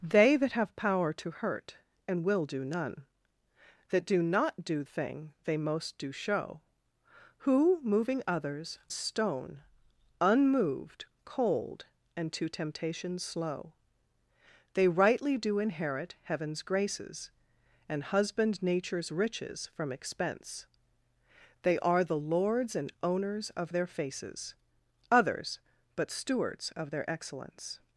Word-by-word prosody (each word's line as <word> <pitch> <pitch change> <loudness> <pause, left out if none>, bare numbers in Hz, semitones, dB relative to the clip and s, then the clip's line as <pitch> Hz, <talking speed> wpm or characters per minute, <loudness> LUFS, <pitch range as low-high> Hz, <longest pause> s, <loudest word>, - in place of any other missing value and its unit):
They 210 - +9
that 275 -4 +2
have 225 -3 0
power 185 -7 +2
to 170 - -8
hurt, - - -5 0.3
and 180 -3 -1
will 190 -4 +2
do 135 -2 -5
none, 155 -1 -5 0.8
That 185 -2 +2
do 185 -3 +3
not 185 - +1
do 150 -4 -1
thing 150 +2 -7
they 160 -2 +1
most 155 +1 -3
do 140 -2 -6
show, 185 +1 -2 0.8
Who, 310 +7 +5
moving 230 +3 +2
others, 160 -2 -3 0.2
stone, 165 - -2 0.6
Unmoved, 230 - +4 0.2
cold, - - -1 0.3
and 165 -1 -4
to 165 - -2
temptation 165 +3 -5
slow, 160 -2 -5 1.0
They 190 -1 +6
rightly 235 - +5
do 210 -2 +1
inherit 170 -7 -3
heaven's 155 -1 -4
graces, 195 +1 -2 0.6
And 150 -2 -3
husband 205 +1 +1
nature's 180 -2 -1
riches 210 +7 -2
from - - -5
expense; - - -6 1.0
They 175 -2 +4
are 175 +1 +4
the 165 -3 0
lords 205 +10 +1
and 140 -5 -3
owners 200 +4 -1
of 170 -1 -5
their 175 0 0
faces, 150 -6 -7 0.5
Others, 245 0 +4 0.3
but - - -2
stewards 260 -4 -2
of 160 -3 -7
their 150 -1 -4
excellence. 165 0 -7
180 Hz, 120 wpm, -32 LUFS, 160-210 Hz, 1.0 s, They